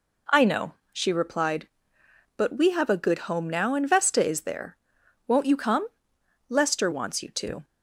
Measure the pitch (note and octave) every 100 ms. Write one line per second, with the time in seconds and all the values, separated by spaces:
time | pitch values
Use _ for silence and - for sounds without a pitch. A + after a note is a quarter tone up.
0 | _ _ - C#4+ A3+ E3 - _ _ -
1 | - E3+ E3 E3 D#3+ D#3 - _ _ _
2 | _ _ _ - G#3+ A#3 F4 F4 C#4+ F#3+
3 | - E3+ - E3+ E3 E3 G#3+ C#4 C#4 F#4+
4 | - - F3+ D#3 - - - _ _ _
5 | _ _ - B3+ C4+ C#4 - B3 A4 _
6 | _ _ _ _ _ B3+ - - F#3+ C#3
7 | G2+ - - - - - - _